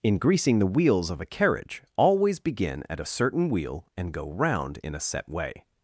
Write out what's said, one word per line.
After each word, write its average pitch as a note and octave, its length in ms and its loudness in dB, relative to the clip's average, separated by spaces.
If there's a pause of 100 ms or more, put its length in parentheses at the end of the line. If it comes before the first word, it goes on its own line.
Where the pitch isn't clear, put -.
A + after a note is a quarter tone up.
In G#2+ 140 4
greasing D3 400 4
the F#2+ 160 4
wheels G#2 380 4
of D#2+ 100 -6
a E2 60 -8
carriage, - 560 -2 (120)
always G3 440 4
begin F2 500 -2
at D#2+ 100 -6
a D2+ 60 -6
certain D#3 440 0
wheel D#2+ 360 -4 (100)
and F2+ 160 -4
go D2+ 200 -8
round F2 500 -2
in D2+ 140 -8
a C#2+ 40 -8
set - 280 -8
way. D#2 380 -8 (180)